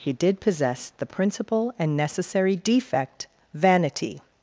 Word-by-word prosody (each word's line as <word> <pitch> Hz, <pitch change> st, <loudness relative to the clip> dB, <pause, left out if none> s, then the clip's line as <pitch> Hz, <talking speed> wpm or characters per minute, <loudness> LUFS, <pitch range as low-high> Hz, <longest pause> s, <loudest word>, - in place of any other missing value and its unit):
He 140 Hz, -, -2 dB
did 180 Hz, +10 st, +1 dB
possess 140 Hz, -, -1 dB
the -, -, -5 dB
principal 225 Hz, +4 st, -1 dB
and 155 Hz, -5 st, 0 dB
necessary 185 Hz, +6 st, 0 dB
defect 215 Hz, -, 0 dB, 0.3 s
vanity. 175 Hz, -2 st, +2 dB
185 Hz, 120 wpm, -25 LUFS, 150-205 Hz, 0.3 s, vanity